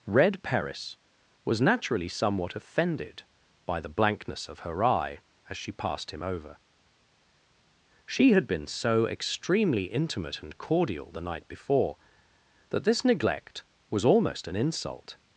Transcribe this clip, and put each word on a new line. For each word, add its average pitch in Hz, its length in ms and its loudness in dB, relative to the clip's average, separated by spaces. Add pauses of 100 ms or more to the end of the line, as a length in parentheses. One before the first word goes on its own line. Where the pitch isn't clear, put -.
Red 156 380 4
Perris - 540 -4 (480)
was 113 160 2
naturally 135 460 2
somewhat 98 480 -2
offended 156 680 -4 (420)
by 85 140 -2
the 80 100 -8
blankness 101 600 -2
of 80 100 -14
her 85 240 -4
eye 78 360 0 (300)
as 98 80 -10
she - 140 -10
passed - 400 -6
him 78 120 -10
over. 82 360 -6 (1500)
She 254 260 6
had 147 160 6
been 78 180 -2
so 113 400 2
extremely 160 760 0
intimate 101 580 -4
and 78 160 -14
cordial 127 540 -2
the 82 100 -8
night 85 260 -8
before 101 480 0 (760)
that 117 140 -2
this 226 200 2
neglect 123 600 0 (260)
was 104 160 0
almost 135 420 4
an 87 80 -4
insult. 110 600 -4 (180)